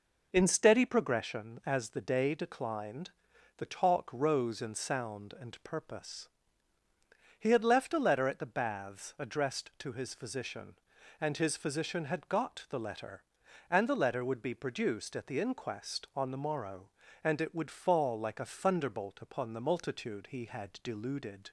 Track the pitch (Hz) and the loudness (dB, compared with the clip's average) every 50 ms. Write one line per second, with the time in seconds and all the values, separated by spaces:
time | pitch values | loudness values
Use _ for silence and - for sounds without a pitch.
0 | _ _ _ _ _ _ - 185 190 180 - - - 214 220 247 247 - - 233 | _ _ _ _ _ _ 4 6 6 6 4 8 8 10 10 10 6 4 2 0
1 | 151 143 127 110 - - - 113 107 113 113 120 _ - 139 131 113 - - 139 | 2 2 0 0 0 -2 -8 -8 -10 -10 -14 -8 _ 0 0 0 -2 -4 -6 -6
2 | 104 - 131 127 131 139 160 151 175 - - - 131 113 110 107 104 107 110 135 | -2 0 2 2 2 2 0 -2 -6 -8 -6 -6 -4 -4 -4 -4 -6 -8 -8 -10
3 | 180 - _ _ _ _ _ - - _ _ - - - - - - 180 180 - | -12 -12 _ _ _ _ _ -20 -20 _ _ -10 -8 -8 -2 2 4 6 6 4
4 | - - - 120 143 156 156 135 120 117 110 - 127 110 107 - - - 143 131 | 0 -6 -2 0 2 4 4 4 2 0 -2 -4 -6 -6 -6 -8 -4 -2 -2 -2
5 | 123 110 107 101 101 101 - - 123 120 - - _ - - 156 - - 120 95 | -2 -6 -8 -10 -10 -12 -14 -12 -12 -14 -14 -14 _ -8 -8 -8 -6 -8 -12 -12
6 | - - - - - _ _ _ _ _ _ _ _ _ _ _ _ _ _ _ | -10 -12 -14 -14 -16 _ _ _ _ _ _ _ _ _ _ _ _ _ _ _
7 | _ _ - _ _ - - _ - 220 240 233 214 233 240 269 - - - 320 | _ _ -20 _ _ -20 -20 _ 4 6 6 6 8 6 6 6 6 2 0 4
8 | 254 190 143 127 131 131 - - - 117 _ 139 123 113 104 98 98 98 101 95 | 6 6 6 6 4 2 0 -2 -8 -4 _ 0 0 0 -2 -4 -8 -10 -12 -12
9 | - - - - 143 110 - 151 143 135 - - - - _ _ - 147 110 123 | -14 -14 -10 -10 -10 -4 0 0 0 0 -2 -6 -10 -12 _ _ -10 -8 -6 -6
10 | 131 - - - 127 110 107 131 117 - - 117 101 98 90 _ _ _ _ _ | -6 -8 -8 -12 -12 -6 -6 -6 -6 -6 -10 -10 -14 -14 -20 _ _ _ _ _
11 | - - - _ 156 151 143 - 165 151 151 - - 160 131 156 151 - - 175 | -20 -20 -8 _ -2 -2 0 2 0 0 0 -2 -4 -4 -2 -2 -4 -2 -4 -4
12 | 156 135 180 165 - _ - 208 262 - _ - - _ - 127 110 104 95 - | -2 -2 -4 -6 -2 _ 0 0 0 -2 _ -16 -10 _ -6 -4 -4 -4 -6 -8
13 | - 110 98 98 _ _ _ _ _ - - - - _ 170 185 233 240 285 226 | -10 -12 -14 -16 _ _ _ _ _ -20 -20 -20 -4 _ 4 4 4 4 2 2
14 | 147 123 113 127 123 127 131 117 110 131 117 _ - 131 120 - 226 185 117 101 | 2 2 2 0 0 0 -2 -2 -2 -6 -6 _ -6 -6 -2 0 0 0 0 0
15 | - - - 123 - - 143 135 196 254 254 - - - 104 101 - - - - | -6 -8 -8 -8 -8 -2 -2 0 0 0 -2 -4 -4 -6 -6 -6 -8 -10 -10 -10
16 | - _ _ 139 135 131 131 139 139 151 151 143 110 98 98 90 101 _ _ _ | -10 _ _ -4 -2 -2 -2 -4 -4 -4 -4 -4 -6 -8 -10 -12 -14 _ _ _
17 | - - - - - 156 160 139 160 - - 165 156 - - - - 185 180 160 | -20 -20 -20 -2 0 2 2 2 0 -2 -2 -4 -4 -4 -8 -2 2 4 4 4
18 | 147 127 117 110 110 110 - - 127 - - - - 190 190 175 143 123 95 113 | 4 2 0 -2 -2 -4 -4 -4 -8 -8 -8 0 2 2 2 4 0 -2 -2 -4
19 | 98 101 - - 113 _ - - 127 113 113 117 120 147 175 165 - - - - | -6 -6 -10 -14 -18 _ -6 -6 -4 -4 -4 -2 0 0 0 0 0 -6 -6 -6
20 | - 123 104 101 95 - - 127 117 - - 117 101 98 - - _ 123 113 104 | -8 -8 -8 -8 -10 -10 -10 -10 -10 -8 -8 -10 -10 -10 -12 -10 _ -6 -6 -4
21 | 107 127 139 143 120 107 101 98 98 - | -4 -4 -4 -4 -6 -8 -12 -12 -18 -20